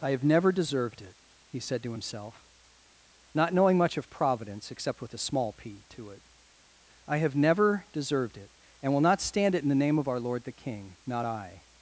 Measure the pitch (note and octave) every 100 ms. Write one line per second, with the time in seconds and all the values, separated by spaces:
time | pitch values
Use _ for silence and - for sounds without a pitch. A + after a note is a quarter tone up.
0 | C#3 C3+ C#3+ D#3+ F#3+ F#3 D#3+ C3+ A#2+ -
1 | F#2+ - _ _ _ B2+ - B2 A#2+ A2+
2 | - A2 G#2 - _ _ _ _ _ _
3 | _ _ _ D#3 E3 F3+ F#3+ F#3 F3 -
4 | - - C#3+ A#2+ G#2 G2+ - A#2+ - A#2+
5 | A#2+ A2+ - C#3 A2+ - A2+ G2+ _ -
6 | G#2+ G2 _ _ _ _ _ _ _ _
7 | - D3 D#3 C#3 D3+ F3 G#3 G3+ - D#3
8 | C3+ C#3 A#2+ G#2 G2 _ _ _ C#3 C#3+
9 | E3 F#3+ - G#3 G3+ F3+ C#3+ C3+ C#3+ D3+
10 | C#3 B2 A#2+ B2 B2+ - C#3 G#2+ G2 F2+
11 | - A#2+ A#2+ A2 F#2+ F#2 _ _